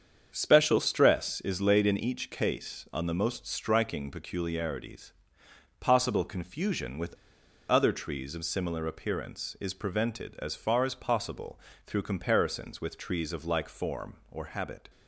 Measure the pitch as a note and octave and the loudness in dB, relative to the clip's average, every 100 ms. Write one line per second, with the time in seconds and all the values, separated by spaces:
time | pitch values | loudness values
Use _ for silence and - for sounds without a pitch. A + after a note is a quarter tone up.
0 | _ _ _ - - D3+ - A2 - - | _ _ _ -10 8 8 8 4 2 6
1 | C3+ D2+ - - F#2+ F2+ G2 G#2 G2+ G2 | 6 6 -2 -4 -4 0 6 6 6 2
2 | A#2+ B2+ - - G#2 A#1+ - - - D2+ | -2 -4 -8 0 0 0 -8 -14 -8 -4
3 | E2+ E2+ A2 B2 - - - A2 A2+ D2+ | 0 0 0 -2 -10 -8 2 2 2 -4
4 | C#2+ E2 - F2+ E2+ E2 D#2+ C2+ A#1 G#1+ | -8 -10 -6 -4 -2 -2 -2 -4 -8 -16
5 | - _ _ _ - - _ _ - B2+ | -20 _ _ _ -20 -20 _ _ 4 4
6 | B2 G2+ E2+ F#2 F2 D3 G3+ F3+ B1 C#2 | 4 0 0 -4 -6 -4 -4 -2 -6 -6
7 | E2+ - _ _ _ _ - C3 C3 - | -6 -8 _ _ _ _ 2 4 4 2
8 | - C#2 C2+ E2 E2+ G2 F2+ E2 D#2+ - | -4 -6 -6 -8 -4 -2 -2 -2 -4 -4
9 | G#2+ F2 G#1 - - - G2 - G2+ G2 | -4 -4 -4 -10 -12 -8 -8 -4 -4 0
10 | A#2 A#2 - - D#2 - - A#2+ C3 - | -2 -4 -12 -8 -8 -4 0 2 0 -4
11 | - A2+ - - G1+ - - - - G#2 | -2 -2 -2 -8 -10 -14 -20 -20 -4 -4
12 | G2 F#2+ - A2 E2 - - - E2 - | -2 -4 2 2 2 -2 -10 -8 -8 -8
13 | - F2 D#2 D#2+ D#2+ E2 D#2 - F2 C2 | -4 -2 -2 -4 0 -2 -2 -6 -4 -4
14 | G1+ - - D2+ D#2+ G#2 F2 G1+ - _ | -8 -14 -14 -12 -8 -6 -8 -10 -16 _